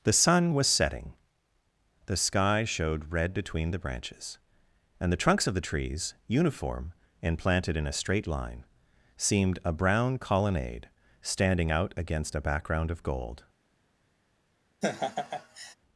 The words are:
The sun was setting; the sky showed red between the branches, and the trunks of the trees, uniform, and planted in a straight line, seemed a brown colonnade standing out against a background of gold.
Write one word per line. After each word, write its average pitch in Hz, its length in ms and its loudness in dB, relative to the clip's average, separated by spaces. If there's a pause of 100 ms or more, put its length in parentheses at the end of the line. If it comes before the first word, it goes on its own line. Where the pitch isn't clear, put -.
The 110 100 4
sun 175 420 6
was 139 100 2
setting; - 480 0 (920)
the 95 100 0
sky 104 460 4
showed 80 480 -2
red 87 240 0
between 82 340 -2
the 85 80 -2
branches, - 600 -10 (600)
and 87 140 2
the 85 80 0
trunks 185 240 4
of 117 80 0
the 90 140 -4
trees, 69 480 -6 (100)
uniform, 82 680 -2 (280)
and 82 160 0
planted 90 400 0
in 76 80 -2
a 69 80 -4
straight 101 320 -2
line, 64 400 -6 (500)
seemed 95 480 2
a 87 80 0
brown 104 460 0
colonnade 92 720 -2 (320)
standing 90 500 2
out 80 280 0
against 78 360 -4
a 76 60 -2
background 78 500 -2
of 85 120 -6
gold. 62 420 -6 (2500)